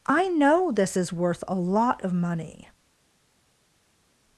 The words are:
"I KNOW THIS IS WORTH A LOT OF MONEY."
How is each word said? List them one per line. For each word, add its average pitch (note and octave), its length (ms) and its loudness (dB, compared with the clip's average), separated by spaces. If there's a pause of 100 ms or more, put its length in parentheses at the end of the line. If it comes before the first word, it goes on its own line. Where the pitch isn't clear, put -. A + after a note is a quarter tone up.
"I E4+ 220 2
KNOW D#4+ 420 4
THIS G3+ 260 0
IS F3+ 180 -2
WORTH F3 320 -2
A F#3 80 -6
LOT F#3+ 520 0
OF F3+ 80 -2
MONEY." E3+ 560 -6 (1700)